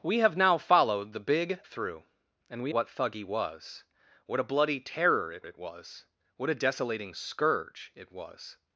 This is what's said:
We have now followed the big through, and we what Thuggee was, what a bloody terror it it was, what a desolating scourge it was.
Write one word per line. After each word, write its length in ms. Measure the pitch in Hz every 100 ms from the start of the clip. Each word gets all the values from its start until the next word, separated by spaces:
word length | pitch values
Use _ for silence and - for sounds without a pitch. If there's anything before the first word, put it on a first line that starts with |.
We 140 | 165 233
have 180 | 220
now 220 | 165 190 165
followed 560 | - 175 127 104 104
the 60 | 107
big 400 | 101 156 170 180
through, 380 | - - 101 80 _ _ _ _ _
and 100 | 120
we 140 | 131
what 180 | 117 113
Thuggee 380 | - 123 107
was, 580 | 98 110 87 80 - - _ _ _ _ -
what 120 | 123
a 60 |
bloody 340 | 123 143 151 139
terror 540 | - 156 175 131 82
it 120 | 85
it 120 | 85 -
was, 500 | 87 85 - - _ _ _
what 140 | _ 139
a 60 |
desolating 600 | 139 131 - 123 110 101
scourge 800 | - - - 156 113 82 - -
it 160 | - 92
was. 460 | 92 82 90 - - _